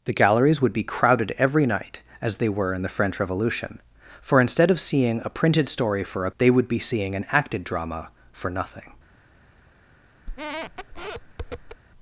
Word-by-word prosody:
The - - -3
galleries 135 +9 +4
would 125 - +2
be 110 - -2
crowded 120 -3 +2
every 135 +3 +3
night 100 -5 -5 0.2
as 115 -4 -3
they 115 - 0
were 100 -2 -2
in 95 - -6
the 95 - -6
French 100 -3 -1
Revolution; 100 +4 -4 0.4
for 135 -3 +4
instead 170 +9 +4
of 180 - +1
seeing 120 -7 +1
a - - -6
printed 160 -4 +2
story 105 -6 -1
for 95 +1 -6
a 95 - -3
they 125 0 +6
would 125 0 +3
be 115 -1 -2
seeing 100 -5 0
an 95 +1 -6
acted 135 -8 0
drama 80 -2 -7 0.2
for - - -7
nothing. - - -9
115 Hz, 160 wpm, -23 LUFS, 95-130 Hz, 0.4 s, they